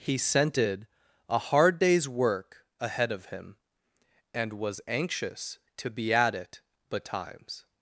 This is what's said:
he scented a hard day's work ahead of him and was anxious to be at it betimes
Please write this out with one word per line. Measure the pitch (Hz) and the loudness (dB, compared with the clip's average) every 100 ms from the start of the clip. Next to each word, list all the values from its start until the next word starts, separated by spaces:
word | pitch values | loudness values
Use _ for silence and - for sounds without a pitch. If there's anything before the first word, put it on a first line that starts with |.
he | - 135 | -2 -2
scented | - 139 151 135 107 98 107 _ _ _ - | 2 2 2 2 0 -2 -10 _ _ _ -4
a | 117 | -4
hard | - 143 175 170 | 2 6 6 6
day's | 180 175 139 | 4 4 2
work | 123 123 95 - - _ _ | 0 2 2 -6 -20 _ _
ahead | 117 - 117 | -6 0 -2
of | 101 - | -2 -8
him | 92 92 101 _ _ _ _ _ _ _ | -12 -12 -20 _ _ _ _ _ _ _
and | 120 110 | -6 -6
was | 104 107 95 - | -4 -4 -6 -4
anxious | 117 175 - 98 - - - _ - | -4 -2 -4 -6 -6 -14 -14 _ -10
to | 127 | -8
be | 113 110 | -4 2
at | 113 120 101 | 4 2 0
it | 90 - _ _ _ | -12 -20 _ _ _
betimes | 104 - 98 85 - - - _ _ | -8 -6 -8 -8 -16 -18 -20 _ _